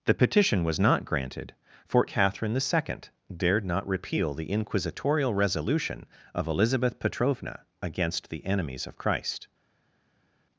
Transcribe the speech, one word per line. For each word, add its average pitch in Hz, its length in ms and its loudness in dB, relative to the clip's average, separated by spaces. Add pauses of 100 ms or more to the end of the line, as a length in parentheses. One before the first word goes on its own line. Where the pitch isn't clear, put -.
The 107 80 6
petition 120 480 4
was 80 160 0
not 123 260 4
granted, 65 480 -6 (320)
for - 200 4
Catherine 104 480 0
the 131 60 0
Second. 143 500 -2 (240)
"dared 92 320 2
not" 90 200 -2
repeal 92 460 -2
the 76 180 -6
inquisitorial 107 840 -2
resolution 98 720 -2 (280)
of 78 140 -2
Elizabeth 117 500 0
Petrovna - 640 -2 (180)
against 85 480 -4
"the - 160 -8
enemies 85 400 -2
of 71 100 -12
Christ." - 520 -4 (1120)